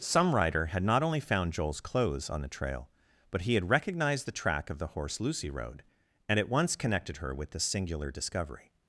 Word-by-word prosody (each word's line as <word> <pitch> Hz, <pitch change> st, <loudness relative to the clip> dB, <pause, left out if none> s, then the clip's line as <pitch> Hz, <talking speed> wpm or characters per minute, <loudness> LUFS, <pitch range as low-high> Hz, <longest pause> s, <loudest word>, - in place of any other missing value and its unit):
Some 170 Hz, +1 st, +5 dB
rider 80 Hz, -, +3 dB
had 90 Hz, +2 st, -2 dB
not 110 Hz, +9 st, +5 dB
only 160 Hz, -1 st, +2 dB
found 95 Hz, -, +1 dB
Joel's 75 Hz, -2 st, -2 dB
clothes 70 Hz, -2 st, 0 dB
on 75 Hz, -, -4 dB
the 70 Hz, -, -6 dB
trail, 65 Hz, 0 st, -6 dB, 0.4 s
but 95 Hz, -, -2 dB
he 120 Hz, +6 st, +1 dB
had 95 Hz, -6 st, +2 dB
recognized 150 Hz, -5 st, +3 dB
the 115 Hz, -, -6 dB
track 85 Hz, -8 st, -1 dB
of -, -, -6 dB
the -, -, -7 dB
horse 75 Hz, +4 st, -4 dB
Lucy 150 Hz, -, -2 dB
rode, 65 Hz, -4 st, -9 dB, 0.4 s
and 105 Hz, 0 st, +4 dB
at 105 Hz, -, 0 dB
once 155 Hz, +8 st, +3 dB
connected 110 Hz, -, -1 dB
her 65 Hz, -, -5 dB
with 75 Hz, +2 st, -8 dB
the -, -, -9 dB
singular 85 Hz, -6 st, 0 dB
discovery. -, -, -5 dB
95 Hz, 210 wpm, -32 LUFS, -, 0.4 s, Some